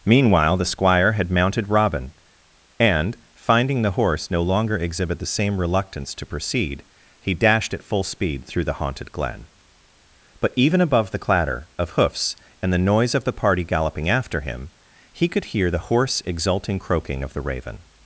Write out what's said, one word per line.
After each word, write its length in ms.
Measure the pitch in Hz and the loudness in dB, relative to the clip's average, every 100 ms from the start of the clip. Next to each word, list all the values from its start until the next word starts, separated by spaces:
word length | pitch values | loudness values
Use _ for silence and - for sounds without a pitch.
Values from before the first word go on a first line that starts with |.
Meanwhile 520 | 101 123 123 87 78 92 | 6 6 6 4 4 2
the 80 | |
squire 480 | 90 - 92 90 95 | -2 0 2 4 4
had 180 | 107 90 | 2 0
mounted 380 | 90 92 117 101 | 2 2 0 0
Robin, 440 | 107 107 78 65 - _ _ _ _ _ _ | 2 2 -2 -8 -14 _ _ _ _ _ _
and, 380 | 117 80 85 - _ | 2 2 0 -6 _
finding 500 | _ - 117 135 135 | _ 0 2 2 0
the 80 | 107 | 0
horse 400 | 95 104 76 - | 2 2 0 0
no 100 | 87 | 0
longer 360 | 87 95 113 104 | 2 0 0 -2
exhibit 420 | 85 85 87 87 | -4 -4 -4 -4
the 60 | |
same 340 | 87 - 101 101 | -4 -4 -2 -2
reluctance 560 | 85 92 95 - 69 | 0 0 -2 -10 -12
to 100 | - | -12
proceed, 580 | - 76 - 131 78 67 - _ _ _ | -10 -8 -4 -4 -4 -8 -14 _ _ _
he 140 | - | -6
dashed 380 | 85 110 110 - | 2 4 2 0
at 100 | 92 | -8
full 200 | - 101 | -4 -2
speed 420 | 95 - 92 67 | -2 -4 -4 -4
through 180 | - 90 | -4 -4
the 160 | 78 71 | -2 -4
haunted 320 | 71 67 - | -6 -6 -10
glen; 340 | - 65 53 55 _ _ _ _ _ _ _ _ - | -6 -6 -6 -18 _ _ _ _ _ _ _ _ -4
but 140 | 117 | -2
even 260 | - 139 180 | 2 2 4
above 300 | 165 127 104 | 4 2 0
the 80 | - | -4
clatter, 500 | - 92 76 62 - - | 0 2 2 -4 -8 -6
of 140 | 87 | -2
hoofs, 440 | - 107 - - - - _ | 2 0 0 -8 -8 -18 _
and 100 | 92 | 0
the 100 | 90 | 2
noise 300 | 92 107 120 | 4 4 2
of 120 | 139 | 0
the 80 | - | -2
party 300 | - 107 90 | 0 0 0
galloping 460 | 82 80 78 76 80 | 0 0 0 -2 0
after 320 | 123 - 80 | 0 0 -6
him, 300 | 71 60 65 _ _ _ _ | -4 -8 -12 _ _ _ _
he 140 | - 175 | -4 -2
could 180 | - | -2
hear 240 | - 110 90 | -2 0 0
the 160 | 85 | 0
hoarse 380 | - 117 131 - | 0 0 2 -2
exulting 540 | - 85 95 95 - 95 | -6 -4 -2 -2 -2 -6
croaking 420 | - 85 - 67 | -2 -2 -2 -6
of 120 | 67 | -6
the 80 | 73 | -6
raven. 420 | 69 64 58 55 - _ | -6 -6 -8 -16 -18 _